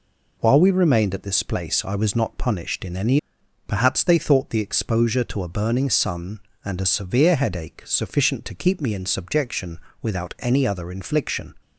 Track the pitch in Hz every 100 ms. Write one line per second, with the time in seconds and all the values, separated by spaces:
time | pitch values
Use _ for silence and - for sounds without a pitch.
0 | _ _ _ _ 113 139 190 185 175 117
1 | 104 92 98 - - 101 85 - 90 101
2 | 104 117 113 - 127 95 - - 92 90
3 | 107 139 _ _ _ _ - 98 127 -
4 | - 170 - 135 - 110 104 - - 113
5 | 117 120 117 104 87 95 107 123 135 -
6 | 104 87 87 107 - _ 104 92 95 -
7 | 92 123 165 139 123 87 80 - - -
8 | 110 - - 123 - 92 180 190 135 101
9 | 90 - 90 151 127 - 90 82 - _
10 | 117 92 90 - 120 135 123 95 87 92
11 | - 151 - - - - _